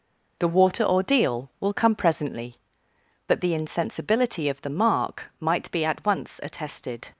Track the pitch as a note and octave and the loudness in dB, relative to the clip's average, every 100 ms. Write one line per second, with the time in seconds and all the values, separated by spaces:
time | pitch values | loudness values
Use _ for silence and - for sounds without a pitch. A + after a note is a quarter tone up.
0 | _ _ _ _ E3+ E3+ F#3 F#3 A3+ F#3 | _ _ _ _ 2 4 4 4 2 2
1 | F#3 C#4 D3+ A#2+ C3+ _ G3 G3+ A3+ G#3+ | 4 2 4 0 -6 _ -4 2 2 4
2 | F3 D#3 D3 A#2 A#2+ - _ _ _ _ | 2 2 -4 -6 -10 -12 _ _ _ _
3 | _ _ - B2+ F3+ D#3+ D#3 - A3+ - | _ _ -2 0 0 -2 -2 -4 -4 -6
4 | D3+ A3+ B3 - C#3+ C#3 C#3+ D3+ A3 C#3+ | -2 0 0 -2 -4 -4 -4 0 2 2
5 | A2+ - - _ D#3+ E3+ - E3+ D#3 D3+ | -2 -8 -18 _ -2 -2 -2 -2 -2 0
6 | G#3 F3 - - - - D3+ - - A#2+ | 0 -2 -4 -10 -10 -8 -8 -8 -8 -8
7 | - | -10